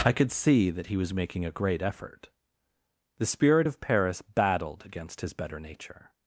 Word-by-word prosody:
I 120 - +5
could 135 -1 +2
see 120 - +4
that 85 0 -9
he 100 - -5
was 95 0 -2
making 90 -1 -4
a 85 - -5
great 95 -1 -2
effort. 100 +1 -7 0.9
The 110 - -1
spirit 155 +7 +5
of 150 -1 -3
Paris 95 -7 +1
battled 95 -7 -1
against - - -12
his - - -6
better 75 0 -9
nature. 80 -1 -16
95 Hz, 180 wpm, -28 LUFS, 90-120 Hz, 0.9 s, I